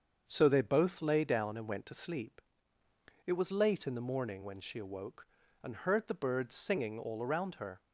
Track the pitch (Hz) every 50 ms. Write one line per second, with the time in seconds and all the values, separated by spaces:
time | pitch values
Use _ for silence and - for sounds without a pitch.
0 | _ _ _ _ _ _ - - 160 143 135 139 117 - 139 147 170 185 - -
1 | 160 151 151 156 156 139 127 113 107 107 107 113 113 110 104 98 - - 123 -
2 | - - 170 143 110 - _ - _ _ _ _ _ _ _ _ _ _ _ _
3 | _ - _ _ _ - 180 175 185 175 190 202 214 214 202 160 - 143 127 120
4 | 120 127 131 135 127 113 98 95 95 101 98 98 - - - 120 101 95 98 95
5 | 98 113 - - - _ _ _ _ _ _ _ - 127 113 - - 180 196 220
6 | - - - - - 131 127 131 127 117 - - - - 196 170 120 107 107 113
7 | - 113 110 110 120 127 147 170 190 190 170 - 107 98 92 - _ _